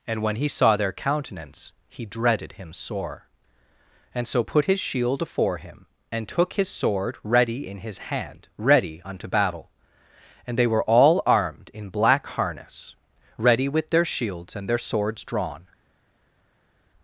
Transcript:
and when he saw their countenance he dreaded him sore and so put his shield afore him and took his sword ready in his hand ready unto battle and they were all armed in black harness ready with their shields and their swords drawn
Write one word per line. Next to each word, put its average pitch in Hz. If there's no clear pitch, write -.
and 110
when 107
he 139
saw 117
their 98
countenance 101
he -
dreaded 113
him 85
sore 82
and 120
so 120
put 147
his 190
shield 127
afore 104
him 80
and 113
took -
his 196
sword 104
ready 117
in 98
his 101
hand 104
ready 107
unto 98
battle 92
and 123
they 120
were 110
all 131
armed 95
in 107
black 110
harness -
ready 120
with 156
their 170
shields 90
and 98
their 117
swords 107
drawn 90